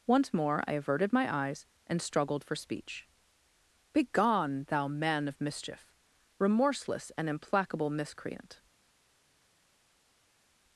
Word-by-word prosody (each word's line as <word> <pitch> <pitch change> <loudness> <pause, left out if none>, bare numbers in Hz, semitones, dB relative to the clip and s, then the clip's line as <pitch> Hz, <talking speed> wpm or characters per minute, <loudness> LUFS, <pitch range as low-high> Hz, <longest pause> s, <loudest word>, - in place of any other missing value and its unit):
Once 260 +3 +5
more 150 -1 +2
I - - -1
averted 145 +8 +1
my 145 - +2
eyes 140 - -8 0.2
and 170 0 -1
struggled 145 -3 0
for 155 - -4
speech. 150 - -8 0.9
"Begone! 210 - +3
thou 145 -2 +1
man 150 0 0
of 140 0 -7
mischief! 145 0 -7 0.4
Remorseless 235 +7 +2
and 160 0 -1
implacable 160 -1 0
miscreant! 150 -1 -7
150 Hz, 105 wpm, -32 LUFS, 145-200 Hz, 0.9 s, Once